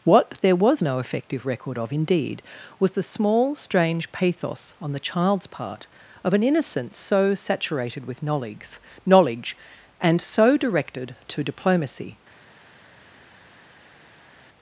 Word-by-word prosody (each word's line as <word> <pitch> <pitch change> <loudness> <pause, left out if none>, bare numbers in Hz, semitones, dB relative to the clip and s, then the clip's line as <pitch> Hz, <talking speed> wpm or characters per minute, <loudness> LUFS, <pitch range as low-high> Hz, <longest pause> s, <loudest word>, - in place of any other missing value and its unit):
What - - +5
there 190 -2 +6
was 235 - +4
no 130 -2 0
effective 130 +1 -6
record 130 0 -5
of 115 +2 -5
indeed 155 0 -1 0.4
was 190 -1 +2
the 195 - -2
small 225 - +1
strange 165 - -1
pathos 180 -2 -3
on 145 -2 -6
the 140 - -5
child's 185 +5 0
part - - -11 0.4
of 180 - 0
an 205 - +5
innocence 265 - 0
so 195 0 +2
saturated 145 - -3
with 130 +4 -10
knowledge 145 -8 -6 0.3
knowledge 175 -12 +5 0.4
and 170 0 +3
so 225 +9 +5
directed 140 - -2
to 150 - -3
diplomacy. 175 -5 -2
170 Hz, 125 wpm, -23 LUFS, 135-200 Hz, 0.4 s, there